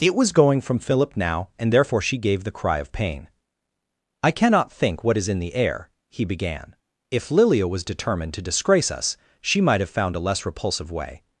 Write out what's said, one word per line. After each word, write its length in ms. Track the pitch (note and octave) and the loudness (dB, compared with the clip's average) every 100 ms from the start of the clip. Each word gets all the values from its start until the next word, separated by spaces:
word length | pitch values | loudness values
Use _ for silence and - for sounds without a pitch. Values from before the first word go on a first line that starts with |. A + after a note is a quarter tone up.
It 140 | F3 | 2
was 160 | F#3+ A#3 | 2 4
going 300 | E3 C#3+ C#3 | 6 6 4
from 180 | - B2 | 0 -4
Philip 360 | - C3 C#3+ | 0 0 0
now, 340 | G#2+ F2 E2 F2+ - | 0 -2 -2 -6 -4
and 120 | A2+ | 4
therefore 300 | A#2+ C#3+ A2+ | 4 4 0
she 160 | - C3 | -2 -2
gave 260 | G#2+ G2 | 0 0
the 80 | G#2 | -2
cry 280 | - F#2+ D2+ | -4 -2 -2
of 120 | D2 | -4
pain. 380 | - G2 D#2 - _ _ _ _ _ _ _ _ _ | -6 -4 -6 -14 _ _ _ _ _ _ _ _ _
"I 80 | D#3+ | -2
cannot 400 | - A#3 G3+ - | 2 2 2 0
think 320 | - B2 D#2 | -2 -2 0
what 120 | A2+ | 0
is 140 | A2 F#2+ | 0 0
in 80 | F#2+ | -4
the 160 | E2+ | -4
air," 380 | B2 G#2 A1 - _ _ | -2 -2 -4 -12 _ _
he 160 | - | -6
began. 500 | F#2+ F2+ F#2 D2 - _ _ _ _ | -6 -4 -6 -8 -14 _ _ _ _
"If 180 | B2 - | -6 0
Lilia 380 | E3 A#3 B2+ F2+ | 4 4 4 0
was 160 | F#2 | -4
determined 500 | E2+ F#2 - F2+ E2 | -6 -6 -4 -4 -4
to 80 | E2 | -8
disgrace 480 | F2+ - - F#3+ - | -6 -4 2 2 2
us, 260 | C2 - - _ _ | -4 -6 -8 _ _
she 200 | - G3+ | -4 2
might 180 | F3+ G#2 | 4 2
have 120 | F#2+ | 0
found 240 | - F#2+ | -2 -2
a 40 | F2 | -2
less 240 | F2+ G2 | -2 -4
repulsive 480 | - - G2+ - D#2+ | -6 -6 -6 -6 -8
way. 300 | E2 C#2 C2+ _ _ | -10 -10 -14 _ _